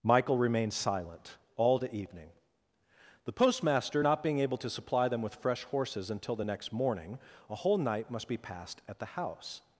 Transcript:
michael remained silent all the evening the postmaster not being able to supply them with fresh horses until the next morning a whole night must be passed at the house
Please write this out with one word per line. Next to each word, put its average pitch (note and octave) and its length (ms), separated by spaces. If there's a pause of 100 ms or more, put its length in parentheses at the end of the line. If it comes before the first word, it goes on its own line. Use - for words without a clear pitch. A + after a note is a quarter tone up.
michael B2 360
remained A#2 340
silent F2 640 (200)
all B2 200
the A#2+ 160
evening F2 380 (920)
the A2+ 80
postmaster D3 720
not D3+ 220
being D3+ 160
able C3 200
to A#2+ 120
supply B2 380
them A#2 160
with G#2 100
fresh - 300
horses A2 480
until G#2+ 240
the G#2 100
next G#2 260
morning A2 480 (300)
a G#2+ 80
whole G3+ 220
night A2+ 320
must A#2 180
be A#2 100
passed F2+ 500
at G#2 120
the A2 60
house - 560 (180)